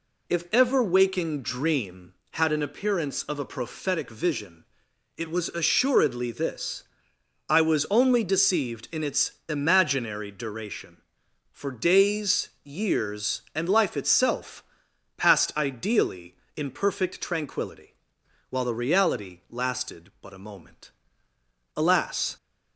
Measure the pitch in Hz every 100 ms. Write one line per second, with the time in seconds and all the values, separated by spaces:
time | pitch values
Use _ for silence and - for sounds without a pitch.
0 | _ _ _ 170 170 226 254 269 214 185
1 | 190 185 165 151 120 123 160 147 98 92
2 | 90 _ _ - 160 151 143 - 208 190
3 | 147 131 - 143 139 - 120 - - 170
4 | 135 107 175 147 98 82 _ _ _ _
5 | _ - 165 170 165 170 156 175 262 247
6 | 151 123 123 113 156 - - - _ _
7 | _ _ _ _ - 160 160 156 - 220
8 | 262 247 185 190 - 175 123 113 - 160
9 | 151 - - _ - 147 147 190 160 135
10 | 113 104 104 104 113 107 107 - 92 87
11 | _ _ _ _ _ - 143 117 170 190
12 | 202 208 202 - - _ 143 147 214 135
13 | 104 104 - - _ 160 170 214 214 143
14 | - - 254 123 - - _ _ _ _
15 | _ - 175 151 - - 143 123 190 240
16 | 127 92 87 _ _ - 143 - 202 -
17 | 180 - - 165 143 - 101 80 76 _
18 | _ _ _ _ _ 131 123 113 123 180
19 | 185 123 98 87 _ 120 127 123 - 85
20 | 90 _ 101 92 104 98 - - - _
21 | _ _ _ _ _ _ _ - 160 175
22 | - - - - _ _ _